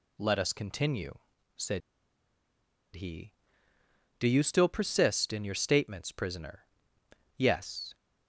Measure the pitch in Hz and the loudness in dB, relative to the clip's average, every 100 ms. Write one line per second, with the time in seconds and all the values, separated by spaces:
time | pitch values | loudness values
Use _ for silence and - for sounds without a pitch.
0 | _ - 104 101 92 - 101 - 147 123 | _ -4 0 2 0 -4 -8 -2 -2 -2
1 | 73 - _ _ _ - - 98 _ _ | -6 -12 _ _ _ -12 -6 -6 _ _
2 | _ _ _ _ _ _ _ _ _ 85 | _ _ _ _ _ _ _ _ _ -12
3 | 92 82 104 _ _ _ _ _ _ _ | -10 -10 -14 _ _ _ _ _ _ _
4 | _ _ 120 131 147 - 180 - 202 - | _ _ 4 4 4 4 4 2 -2 4
5 | 139 - - 107 101 95 - 147 - 92 | 4 2 -4 -4 -4 -4 2 2 2 -10
6 | - - 95 87 76 - _ _ _ _ | -12 -6 -6 -6 -10 -14 _ _ _ _
7 | _ _ _ - 127 - - - - - | _ _ _ 0 2 2 -4 -14 -16 -20
8 | _ _ | _ _